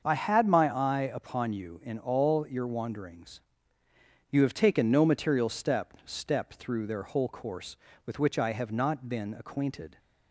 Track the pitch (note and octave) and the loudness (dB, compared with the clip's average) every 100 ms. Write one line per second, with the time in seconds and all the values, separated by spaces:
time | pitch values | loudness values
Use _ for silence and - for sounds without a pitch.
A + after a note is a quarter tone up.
0 | D#3+ D3 - G#3+ A3 E3+ D3+ B2 C3+ C#3 | 0 0 4 4 6 6 6 2 0 0
1 | C3+ A#2 - B2+ A#2 G2+ F2+ E2+ - A2 | -2 -6 -6 -2 -2 -2 -6 -12 -10 -8
2 | B2 B2+ D3 D#3 D3 B2+ B2 A#2 A#2 G#2 | -2 2 2 2 -2 -4 -4 -4 -4 -6
3 | F#2 E2+ E2 - _ _ _ _ _ _ | -10 -16 -20 -20 _ _ _ _ _ _
4 | _ _ _ C#3+ C3+ - G#3+ E3+ A2+ C#3 | _ _ _ 4 4 6 4 4 4 6
5 | D#3+ D3+ - C3+ A2+ - - A#2+ F2+ - | 4 2 0 0 0 -2 -2 -2 -4 -16
6 | - - - C#3 - - - A#2 G#2+ G#2+ | -14 -14 -2 -2 -2 -12 -4 -4 -2 -6
7 | F#2+ C#3+ B2+ - A2+ F2+ - - _ - | -4 -2 -2 -6 -10 -10 -12 -18 _ -16
8 | - B2+ C#3+ - A2+ G#2+ A2+ A2+ C#3 C#3+ | -12 0 0 2 -2 -2 -4 0 0 -2
9 | B2 A#2+ G2+ A2 - - C#3 - D#2+ - | -4 -6 -6 -8 -8 -4 -4 -6 -14 -16
10 | _ _ _ | _ _ _